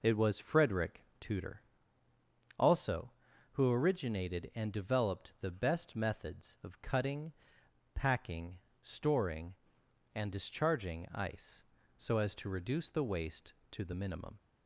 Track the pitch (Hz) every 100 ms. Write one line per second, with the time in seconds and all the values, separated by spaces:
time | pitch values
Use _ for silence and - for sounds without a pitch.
0 | 113 107 110 - - 156 143 92 82 -
1 | - _ - 98 - - _ _ _ _
2 | _ _ _ _ _ - 139 170 - 82
3 | 120 _ _ - _ - 131 120 165 185
4 | 131 104 90 87 - 117 110 104 95 131
5 | 110 90 - - 95 87 123 165 - 113
6 | 110 107 78 87 - - 101 - - 131
7 | 135 143 160 - _ - _ _ _ -
8 | 135 127 - 82 85 90 _ _ - -
9 | 151 143 95 78 85 - _ _ _ _
10 | _ 110 104 95 - - 156 151 95 82
11 | 87 - 98 - - - _ _ _ _
12 | - 113 104 - 101 95 92 151 - 160
13 | 127 90 80 - - _ _ - 90 90
14 | 98 80 - 104 _ _